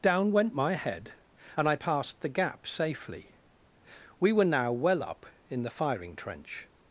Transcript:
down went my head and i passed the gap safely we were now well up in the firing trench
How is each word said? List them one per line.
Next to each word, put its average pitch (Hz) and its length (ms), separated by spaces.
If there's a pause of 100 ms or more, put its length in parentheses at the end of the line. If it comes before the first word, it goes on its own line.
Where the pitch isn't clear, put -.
down 190 300
went 214 240
my 143 180
head 113 380 (460)
and 151 100
i 151 80
passed 147 480
the 160 80
gap 170 380
safely - 640 (880)
we 196 120
were 208 140
now 131 260
well 147 300
up 82 240 (240)
in 123 140
the 117 80
firing 98 440
trench - 540 (220)